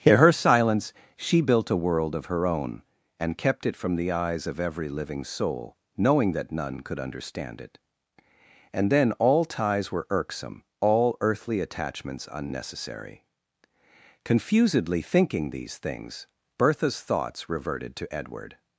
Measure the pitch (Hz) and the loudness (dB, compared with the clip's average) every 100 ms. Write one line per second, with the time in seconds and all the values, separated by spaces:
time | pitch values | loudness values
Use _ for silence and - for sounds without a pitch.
0 | - 110 160 160 170 120 113 107 - - | 8 8 8 6 4 6 6 2 -2 -18
1 | _ _ - 170 135 117 107 95 87 82 | _ _ 2 2 4 2 2 0 2 2
2 | 80 76 - 87 90 80 65 55 _ _ | 0 -4 -4 -2 0 0 -4 -8 _ _
3 | _ _ 82 80 135 - 120 - 92 85 | _ _ -4 0 -2 0 -4 -4 -2 -2
4 | 87 85 85 82 82 73 87 78 76 71 | 0 -2 -2 -4 -6 -4 -4 -4 -6 -6
5 | 73 69 65 - 98 64 57 _ _ - | -6 -8 -8 -4 -4 -4 -10 _ _ 0
6 | 110 147 104 78 62 80 69 67 - 69 | 2 4 2 0 -4 -6 -6 -8 -8 -8
7 | 65 64 - - 65 55 62 _ _ _ | -6 -10 -10 -10 -10 -12 -16 _ _ _
8 | _ _ _ _ _ _ _ 104 101 143 | _ _ _ _ _ _ _ -2 2 4
9 | 123 - 120 151 165 - 107 101 98 90 | 4 4 4 4 0 -4 -2 0 -2 -6
10 | - 95 - - 57 52 _ _ 104 110 | -2 -2 -2 -10 -12 -14 _ _ 2 4
11 | 120 - 110 104 - 107 85 - 73 - | 2 0 -2 -2 -2 -4 -4 -6 -6 -6
12 | 67 67 - 76 71 65 - - - 55 | -10 -10 -10 -8 -6 -8 -10 -12 -10 -10
13 | 52 52 _ _ _ _ _ _ _ _ | -14 -18 _ _ _ _ _ _ _ _
14 | - _ - 117 - 214 233 123 82 87 | -20 _ 2 2 4 4 6 2 2 -2
15 | - 175 185 90 73 65 60 - - 60 | 2 2 2 0 -4 -6 -12 -8 -8 -8
16 | 57 - - _ _ - 127 147 147 - | -12 -16 -20 _ _ 0 0 2 -2 -4
17 | - 95 60 - - 80 82 67 62 - | -2 -2 -2 -10 -8 -6 -4 -6 -8 -10
18 | 87 76 64 57 53 - _ | -8 -8 -8 -12 -14 -20 _